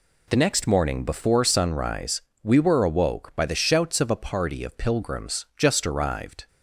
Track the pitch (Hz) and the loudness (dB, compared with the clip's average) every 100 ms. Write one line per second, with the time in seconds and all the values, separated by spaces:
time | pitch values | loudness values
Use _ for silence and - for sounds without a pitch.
0 | _ _ _ 120 175 - - 95 76 65 | _ _ _ 2 2 0 2 2 2 -2
1 | 64 - 113 120 123 101 87 76 60 53 | -4 -2 2 2 2 2 0 -2 -4 -6
2 | - - _ _ 104 131 165 151 92 80 | -6 -8 _ _ 2 4 4 2 2 2
3 | 78 57 - - 76 160 - 156 165 - | 0 -2 -8 -4 -2 0 2 2 0 -2
4 | 120 107 - 101 85 67 62 - 117 117 | -2 -2 -4 -4 -4 -4 -10 -4 -2 -2
5 | - 120 - - - _ 147 - 85 73 | -4 -10 -8 -8 -10 _ 2 2 -2 -2
6 | 73 55 - - - _ | -2 -4 -10 -16 -20 _